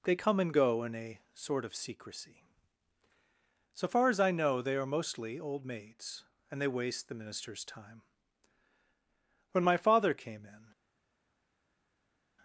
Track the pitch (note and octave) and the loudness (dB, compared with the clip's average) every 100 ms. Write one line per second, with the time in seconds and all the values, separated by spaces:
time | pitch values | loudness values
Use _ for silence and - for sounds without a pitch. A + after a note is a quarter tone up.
0 | - F3+ G#3+ G3 F3 D3 C3 A#2 A#2+ A2+ | 0 2 2 2 4 4 4 4 -2 -8
1 | A2+ G#2+ _ - - C#3 A#2 - - A2 | -10 -14 _ -16 -4 -4 -4 -10 -12 -12
2 | - - - _ _ _ _ _ _ _ | -14 -16 -18 _ _ _ _ _ _ _
3 | _ _ _ _ _ _ _ - F3+ A#3+ | _ _ _ _ _ _ _ -8 0 4
4 | B3+ G3 F#3+ E3+ D3 B2+ B2+ C3+ C3+ D3+ | 4 4 2 4 2 2 0 -2 0 -2
5 | D#3+ - A2+ C3+ D3+ C#3+ C3 A#2 G#2 - | -2 -6 -8 -6 -6 -6 -8 -12 -12 -16
6 | - - _ _ _ C#3 C#3+ B2 B2 A#2+ | -14 -14 _ _ _ -2 -2 0 -4 -6
7 | - A#2 G#2+ G#2 - G2+ - - G#2+ A2+ | -10 -12 -10 -10 -10 -12 -14 -16 -20 -20
8 | _ _ _ _ _ _ _ _ _ _ | _ _ _ _ _ _ _ _ _ _
9 | _ _ _ _ _ F#3 F3+ F3 G#3+ A3+ | _ _ _ _ _ 2 4 4 6 6
10 | G3+ - - G#2+ G#2 G#2+ A2+ _ _ _ | 4 0 -6 -14 -16 -20 -20 _ _ _
11 | _ _ _ _ _ _ _ _ _ _ | _ _ _ _ _ _ _ _ _ _
12 | _ _ _ _ | _ _ _ _